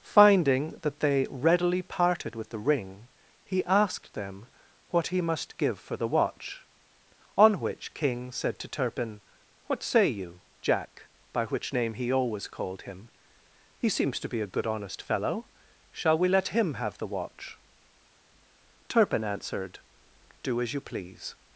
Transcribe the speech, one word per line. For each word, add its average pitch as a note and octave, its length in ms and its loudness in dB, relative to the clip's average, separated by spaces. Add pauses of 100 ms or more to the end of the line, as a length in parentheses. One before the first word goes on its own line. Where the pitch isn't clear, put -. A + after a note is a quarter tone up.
Finding D#3 800 6
that D3 180 -2
they C#3 300 2
readily F3 520 2
parted F3 540 -2
with A2+ 160 -8
the A2 100 -6
ring, G#2+ 480 -2 (360)
he F#3 220 -2
asked G3 480 0
them G2 320 -8 (440)
what E3+ 180 0
he F3+ 140 -2
must E3 360 -4
give B2 220 0
for - 180 -8
the A#2 100 -2
watch: - 580 -2 (720)
on G#3 220 6
which A2 340 -4
King B2+ 380 -2
said - 280 -4
to - 80 -10
Turpin, A#2 540 -4 (460)
"What - 160 -2
say G#3+ 240 4
you, F#2 320 -4 (220)
Jack - 420 0 (280)
(by A#2 140 0
which C3 280 -4
name A#2+ 200 0
he A#2+ 180 -2
always B2 360 -2
called F#2+ 360 -8
him), F#2+ 260 -14 (680)
he A3+ 120 0
seems D#3+ 300 -2
to - 100 -8
be A2+ 120 -2
a G2+ 60 -2
good G#2+ 180 -2
honest G#2+ 360 -4
fellow; A#2+ 440 -2 (460)
shall D#3+ 260 0
we F3+ 100 2
let F#3+ 220 2
him F3 260 0
have G#2+ 220 -4
the G#2+ 100 -6
watch?" - 500 -8 (1300)
Turpin E3 340 2
answered, G2+ 560 -6 (640)
"Do A#2+ 180 -2
as A#2+ 120 -4
you C#3 80 -4
please." F#2+ 560 -10 (180)